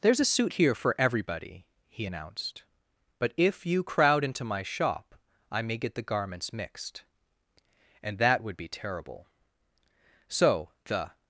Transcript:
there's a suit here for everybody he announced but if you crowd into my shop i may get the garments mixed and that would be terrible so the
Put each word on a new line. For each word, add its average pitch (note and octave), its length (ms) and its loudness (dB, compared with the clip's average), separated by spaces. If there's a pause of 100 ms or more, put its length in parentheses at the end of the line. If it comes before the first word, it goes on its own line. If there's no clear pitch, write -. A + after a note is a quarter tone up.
there's A#3+ 180 6
a C#4+ 60 4
suit - 280 2
here C#3+ 260 4
for - 200 0
everybody G2+ 680 -2 (220)
he - 180 -8
announced E2+ 600 -10 (540)
but A#2+ 200 0
if F3+ 260 2
you F3+ 180 2
crowd D3 420 4
into C3 200 -6
my G2+ 180 -4
shop - 520 -4 (360)
i A2+ 120 -2
may A2+ 160 -4
get A#2 160 -4
the A2 80 -4
garments G2 500 -6
mixed - 520 -12 (1000)
and G#2 160 -6
that A#2+ 240 4
would G#2 160 -8
be E2 100 -10
terrible F2 580 -10 (1000)
so G#2 400 2 (160)
the F#2+ 280 -4 (180)